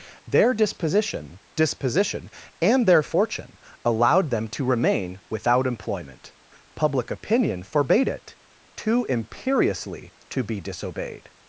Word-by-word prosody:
Their 255 - +4
disposition 185 - -1 0.2
disposition 155 +4 0 0.3
and 230 +6 +4
their 170 -4 +7
fortune - - -2 0.3
allowed 120 +8 +4
them 110 -2 -1
to 135 - -2
remain 100 -7 +1
without 120 +4 +2
employment; 100 - -6 0.4
public 140 -6 0
opinion 215 - 0
forbade 150 - +3
it, - - -7 0.4
too 235 +3 +1
imperiously 130 - -2 0.2
to - - -1
be - - -5
disobeyed. - - -8
140 Hz, 110 wpm, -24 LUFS, -, 0.4 s, their